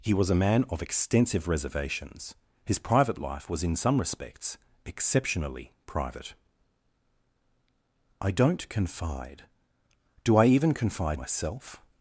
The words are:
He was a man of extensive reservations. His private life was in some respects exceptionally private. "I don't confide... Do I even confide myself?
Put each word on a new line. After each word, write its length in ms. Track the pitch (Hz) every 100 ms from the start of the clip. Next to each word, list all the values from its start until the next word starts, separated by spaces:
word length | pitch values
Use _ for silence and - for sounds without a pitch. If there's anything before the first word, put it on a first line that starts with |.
He 120 | 110
was 160 | 98 92
a 100 | 90
man 240 | 98 113 -
of 120 | 85
extensive 640 | 87 - - 117 120 92 82
reservations. 840 | 80 71 73 73 - - - - - _ _
His 140 | - 104
private 400 | - 117 127 80
life 320 | 69 71 -
was 120 | 82
in 140 | 87 82
some 220 | 120 139
respects 560 | 87 - 64 - - - _ _ -
exceptionally 880 | - - 131 - 92 71 64 60 _ -
private. 480 | 82 65 - - - _ _ _ _ _ _ _ _ _ _ _ _ _ _ _ _ _ _
"I 100 | 98
don't 340 | 92 131 175 -
confide... 760 | 107 87 - 85 67 64 69 - _ _ _ _ _ _ _
Do 140 | - 107
I 100 | 120
even 280 | 131 160
confide 460 | 143 107 - 80
myself? 680 | 73 - - 78 117 - - _ _